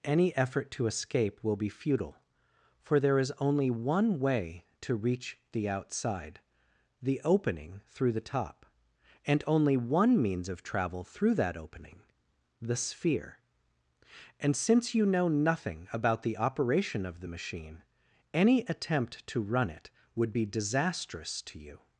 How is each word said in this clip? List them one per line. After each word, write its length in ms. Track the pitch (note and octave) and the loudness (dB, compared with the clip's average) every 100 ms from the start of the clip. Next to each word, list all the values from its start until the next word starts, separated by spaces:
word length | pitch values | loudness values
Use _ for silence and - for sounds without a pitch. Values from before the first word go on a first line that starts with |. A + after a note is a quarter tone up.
Any 320 | - D3+ F3+ | 2 2 2
effort 360 | - B2+ C#3+ - | 2 0 -2 -4
to 160 | - A#2 | -2 -2
escape 560 | - - C3+ G#2 - | -2 -2 0 0 0
will 140 | A2 G2+ | -2 0
be 120 | G#2 | -2
futile, 480 | - D#3 C3 D2+ - _ _ _ _ _ _ | -4 0 0 -2 -10 _ _ _ _ _ _
for 180 | - D3 | 2 2
there 200 | C#3 C3+ | 4 4
is 140 | C3 - | 2 0
only 320 | C#3 C#3+ C3+ | 2 4 2
one 500 | A#2 A#2+ F3 A3+ D#3 | 0 0 2 2 2
way 460 | C3+ B2+ E2+ E2+ _ _ | 2 0 -2 -10 _ _
to 140 | - | -4
reach 420 | A2+ A#2 B2 - - _ | 0 0 -2 -6 -16 _
the 180 | A#2 G2+ | -2 0
outside; 680 | G2 - - A#2+ F#2+ D#2 - _ _ _ _ _ _ | -2 -4 -6 -4 -4 -8 -16 _ _ _ _ _ _
the 180 | B2 C3 | -4 -2
opening 600 | D3+ G3 C3 E2+ D2+ G2 _ | 2 2 2 -4 -10 -16 _
through 280 | - B2+ | 0 0
the 80 | A2 | 0
top; 420 | - C3+ F#2 - - _ _ _ _ _ - | -4 -6 -6 -12 -20 _ _ _ _ _ 0
and 180 | D3 - | 0 2
only 300 | D#3 D3 C3+ | 2 4 2
one 460 | A#2+ D#3 A3+ A#3 | 2 2 4 4
means 260 | G#2+ F2+ F2+ | 2 0 -4
of 160 | F2+ | -8
travel 400 | - G#2 F2+ F2+ | -4 -2 -2 -4
through 300 | F2+ - G#3+ | -10 0 0
that 240 | G3+ F#2 E2 | 2 0 -4
opening: 420 | D#2 - D2+ - _ _ _ _ _ _ | -12 -16 -18 -20 _ _ _ _ _ _
the 160 | A#2 B2 | -4 -4
sphere. 640 | - - E3+ A#2 - - _ _ _ _ _ _ _ - - _ | -4 -2 0 0 -4 -18 _ _ _ _ _ _ _ -20 -20 _
And 160 | C#3+ C#3 | -2 0
since 380 | - A#3 A#3 | 4 4 4
you 100 | A3+ | 2
know 240 | G3+ F3+ F3 | 2 4 2
nothing 640 | D3 D#3 E3 - D#2+ E2+ | 2 2 0 -6 -8 -8
about 300 | A#2 A2+ A2+ | 0 0 2
the 160 | A#2 G#2 | -2 -2
operation 680 | A#2+ - B2 D#3 G3 A2 | -2 0 2 2 0 -4
of 160 | F#2 E2+ | -6 -8
the 80 | F2+ | -10
machine, 560 | E2+ - F2 D#2 D#2+ _ _ _ _ _ | -10 -10 -10 -12 -18 _ _ _ _ _
any 280 | D#3 G#3 B3+ - | 2 4 4 0
attempt 580 | D#3+ - D3+ A#2 - - | -8 -2 -2 -2 -8 -6
to 140 | B2 | -4
run 280 | G2+ B2+ G#2+ | 0 0 0
it 220 | D#2+ - _ _ | -4 -18 _ _
would 180 | - A#2 | -2 0
be 140 | A2+ | 0
disastrous 960 | G#2+ A2 G2+ C3 E3+ E3+ - E2 D#2 - | -2 -2 -2 0 0 -4 -10 -10 -10 -12
to 140 | - D#2+ | -12 -16
you. 220 | D2 C2 _ | -16 -18 _